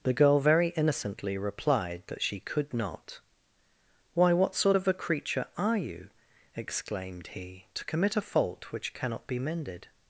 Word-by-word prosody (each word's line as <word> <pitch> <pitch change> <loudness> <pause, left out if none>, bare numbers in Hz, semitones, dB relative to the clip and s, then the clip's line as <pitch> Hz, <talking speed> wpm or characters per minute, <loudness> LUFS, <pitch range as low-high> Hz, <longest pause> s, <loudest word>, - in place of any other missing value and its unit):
The 130 - +2
girl 145 +2 +7
very 155 +4 +5
innocently 125 - -1
replied 100 - -1
that - - -5
she 100 - -1
could 150 +7 -3
not. 110 -8 -5 1.0
"Why, 175 0 +6
what 185 +2 +3
sort 195 0 +5
of 195 0 +1
a 190 - +5
creature 170 -4 -2
are 220 +5 +2
you," 95 - -6 0.5
exclaimed 95 -4 -5
he, 95 0 -12
"to - - -5
commit 195 +6 0
a 215 - +2
fault - - -1
which - - -4
cannot 120 -3 -5
be 125 -1 -3
mended?" 145 - -5
145 Hz, 160 wpm, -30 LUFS, -, 1.0 s, girl